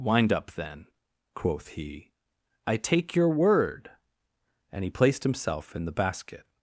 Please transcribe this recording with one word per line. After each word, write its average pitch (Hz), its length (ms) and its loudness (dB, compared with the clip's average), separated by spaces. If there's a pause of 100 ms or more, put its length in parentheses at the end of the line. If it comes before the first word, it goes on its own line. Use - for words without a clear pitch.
Wind 113 320 4
up, - 200 -2
then, 78 340 -10 (480)
quoth 76 320 -2
he, 73 420 -12 (560)
I 113 100 0
take 170 380 0
your 170 160 4
word! 156 640 2 (800)
and 92 120 -4
he 92 60 -2
placed 131 360 2
himself 80 520 -4
in 82 80 -4
the 82 80 -4
basket. - 540 -4 (180)